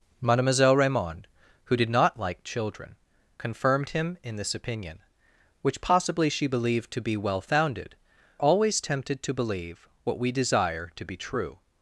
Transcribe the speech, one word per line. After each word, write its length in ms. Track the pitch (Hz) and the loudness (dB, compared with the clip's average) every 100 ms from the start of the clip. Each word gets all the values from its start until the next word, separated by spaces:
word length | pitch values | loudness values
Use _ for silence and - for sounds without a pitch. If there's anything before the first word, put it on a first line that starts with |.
| _ _ | _ _
Mademoiselle 560 | 120 120 131 131 135 | 2 2 4 6 6
Raymond, 520 | 135 135 131 87 82 - _ _ _ | 6 4 2 -2 -8 -18 _ _ _
who 120 | - 120 | -2 2
did 120 | 113 | 4
not 300 | 120 170 117 | 4 2 2
like 240 | 92 90 | -6 -6
children, 520 | - 120 107 - - - _ _ _ - | -8 -4 -4 -6 -16 -18 _ _ _ -10
confirmed 520 | 117 110 135 135 143 | -8 0 2 2 0
him 280 | 160 165 180 | -4 -4 -6
in 120 | 120 | -10
this 200 | 110 101 | -8 -6
opinion, 440 | 117 - 110 90 82 _ _ _ _ _ _ | -6 -6 -8 -8 -12 _ _ _ _ _ _
which 200 | 139 - | -2 -2
possibly 480 | - 180 - 170 156 | 2 2 2 0 0
she 180 | - 143 | 0 -2
believed 420 | 123 120 117 - | 0 0 0 -2
to 100 | - | -6
be 140 | 113 | -4
well 260 | 107 101 95 | -2 -2 -2
founded, 540 | - 147 156 101 - - _ _ _ _ | 0 0 0 -4 -12 -18 _ _ _ _
always 420 | 143 185 220 - | 2 4 2 -2
tempted 400 | - 139 - 135 | -4 -6 -4 -6
to 120 | - | -4
believe 540 | 131 117 95 85 85 _ _ | -4 -2 -4 -8 -14 _ _
what 160 | - 104 | -6 -2
we 120 | 123 | -2
desire 600 | 127 120 120 87 82 85 - | 0 0 2 0 -4 -10 -14
to 100 | 101 | -12
be 100 | 92 | -12
true. 440 | - 120 82 65 _ _ | -6 -6 -6 -10 _ _